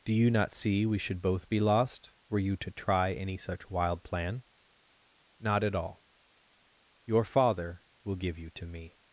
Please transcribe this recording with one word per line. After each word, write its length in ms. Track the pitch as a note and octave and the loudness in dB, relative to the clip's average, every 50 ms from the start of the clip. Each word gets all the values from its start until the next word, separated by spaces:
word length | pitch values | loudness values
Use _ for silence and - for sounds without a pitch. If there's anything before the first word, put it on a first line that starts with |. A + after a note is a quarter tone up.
| _ | _
Do 100 | - A2 | 2 4
you 180 | A2 A#2 A#2+ | 4 6 6
not 200 | A#2 A2 G2 - | 6 4 2 0
see 340 | - - - A2 G2 G2+ G#2+ | -2 -2 0 2 2 2 2
we 120 | A2 G#2+ | 2 0
should 240 | G2+ - - F#2+ F2+ | 0 -2 -4 -6 -2
both 260 | F2+ F#2+ F#2 F2+ - | 0 0 0 0 -2
be 120 | - A2 G#2+ | -2 0 2
lost, 540 | G#2+ G#2 G#2 A2+ B2+ C3 - - - - _ _ _ _ | 4 4 4 4 2 0 -4 -16 -20 -20 _ _ _ _
were 100 | G#2+ G#2 | -2 0
you 160 | F#2+ G2 G2 | 0 0 -2
to 140 | - - G2+ | -2 -4 -10
try 420 | - - - - G2 F#2 F#2 F#2+ F#2+ | -10 -6 0 2 2 2 2 0 -2
any 240 | - F#2+ G2 F#2 | -4 -4 -6 -6
such 320 | F2+ - - F#2 - - - | -6 -6 -8 -8 -8 -8 -6
wild 340 | F#2+ F2+ F2 F2 F2 E2+ _ | -2 0 0 0 0 -4 _
plan?" 400 | - - A#2+ F2 F2 A2+ B2+ - _ _ _ _ _ _ _ _ _ _ _ _ _ _ _ _ _ _ _ | -6 -4 -4 -2 -4 -6 -8 -10 _ _ _ _ _ _ _ _ _ _ _ _ _ _ _ _ _ _ _
"Not 240 | A2 G#2+ G#2 G#2 G#2+ | -2 0 0 2 0
at 120 | G#2 G2 | 0 0
all. 260 | F2+ D#2+ - - - _ _ _ _ _ _ _ _ _ _ _ _ _ _ _ _ _ _ _ _ _ | -2 -4 -6 -10 -14 _ _ _ _ _ _ _ _ _ _ _ _ _ _ _ _ _ _ _ _ _
Your 200 | - A2 A2+ A2+ | 2 2 2 2
father 580 | - - C#3 C3 A#2+ G#2+ F2 E2+ E2+ F2 - - _ _ _ _ | 2 2 4 4 4 2 0 -4 -8 -10 -12 -18 _ _ _ _
will 100 | G2+ G2 | -6 -4
give 240 | F2+ F#2 F2+ D#2+ E2 | -2 -2 -4 -4 -6
you 120 | E2 E2 | -12 -14
to 140 | _ - F2 | _ -12 -12
me." 300 | E2+ E2+ E2+ E2 D#2 - _ _ _ | -12 -12 -12 -14 -14 -18 _ _ _